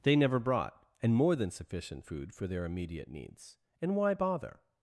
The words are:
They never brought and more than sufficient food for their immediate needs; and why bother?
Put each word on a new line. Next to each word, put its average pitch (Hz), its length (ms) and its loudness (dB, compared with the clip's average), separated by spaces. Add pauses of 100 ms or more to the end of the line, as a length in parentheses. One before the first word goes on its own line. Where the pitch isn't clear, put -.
They 143 120 6
never 131 240 4
brought 117 380 -2 (240)
and 117 140 4
more 160 200 4
than 104 160 -2
sufficient - 540 -10
food 76 280 -8
for 101 140 -6
their 90 180 -4
immediate 85 440 -8
needs; - 480 -16 (240)
and 185 140 -2
why 202 180 2
bother? 190 500 -4 (220)